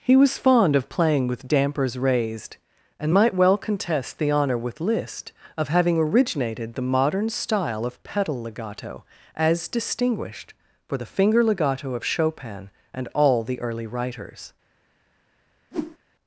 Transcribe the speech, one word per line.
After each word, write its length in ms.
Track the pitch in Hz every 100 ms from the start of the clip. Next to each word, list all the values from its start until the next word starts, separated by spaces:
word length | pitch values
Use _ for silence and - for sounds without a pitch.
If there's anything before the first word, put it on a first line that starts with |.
He 120 | -
was 240 | 262 269 -
fond 360 | 262 247 180
of 140 | 143 -
playing 380 | - 160 147 123
with 200 | 123 127
dampers 480 | 143 143 143 131
raised, 600 | 123 135 127 113 110 - - _ _ _ _
and 160 | 151
might 220 | 185 226
well 240 | 185 180 202
contest 600 | - 202 - 151 - -
the 100 | 147
honor 260 | 147 139 123
with 240 | 120 -
Liszt 520 | 175 214 - - - _ - -
of 120 | 151
having 280 | 170 170 165
originated 800 | 156 208 254 151 117 113 117 117
the 60 |
modern 480 | 127 131 139 190 220
style 540 | - - 208 147 110
of 180 | 120 -
pedal 360 | - 202 190 127
legato 640 | 113 107 110 98 104 64 _ _ - -
as 320 | 160 170 -
distinguished 840 | 240 - - 247 196 104 - - - _ _ _
for 120 | 131
the 80 | 117
finger 360 | - 196 226
legato 520 | 226 190 147 131 139
of 100 | 123
Chopin 640 | - - 160 156 120 98 98 _ _
and 160 | 131 127
all 280 | - 147 120
the 160 | 113 131
early 240 | 120 113 113
writers. 680 | 123 123 117 92 - - _ _ _ _ _ _ _ _ _ _ _ _ - - - _ _